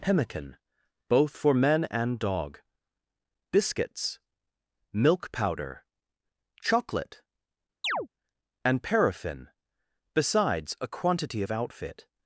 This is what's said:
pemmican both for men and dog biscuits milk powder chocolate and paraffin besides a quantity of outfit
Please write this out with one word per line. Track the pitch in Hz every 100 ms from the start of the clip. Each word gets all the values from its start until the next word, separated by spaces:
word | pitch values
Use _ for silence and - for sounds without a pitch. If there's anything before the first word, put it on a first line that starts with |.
pemmican | - 190 120 82 69 - _ _ _ _ _
both | 123 147
for | - 147
men | 127 139 156
and | 165 117 120 120
dog | 104 95 73 71 _ _ _ _ _ _ _ _ _
biscuits | 196 - - - - - - _ _ _ _ _ _ _
milk | 104 135 180 -
powder | - 101 78 69 65 _ _ _ _ _ _ _ _
chocolate | - 233 - 92 - - _ _ _ _ _ _ - 740 294 _ _ _ _ _
and | 127 127
paraffin | - 220 139 87 87 69 62 _ _ _ _ _ _
besides | - 147 214 180 85 76 -
a |
quantity | - - 180 175 147 110
of | 98
outfit | 110 123 - 156 - _ _